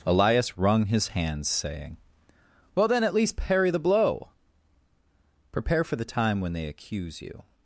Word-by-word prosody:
Elias 105 +7 +3
wrung 105 +3 +3
his 110 0 +1
hands, 80 -4 -3
saying, 75 +3 -3 0.8
"Well 205 +4 +3
then, 245 0 +2
at 220 - +1
least 215 0 +2
parry 190 0 +2
the 175 0 0
blow. 195 +7 +2 1.2
Prepare 165 0 0
for - - -5
the 115 - -6
time 110 -4 -1
when 90 -2 -4
they 80 -1 -5
accuse 85 +3 -9
you." - - -15
110 Hz, 155 wpm, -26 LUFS, -, 1.2 s, Elias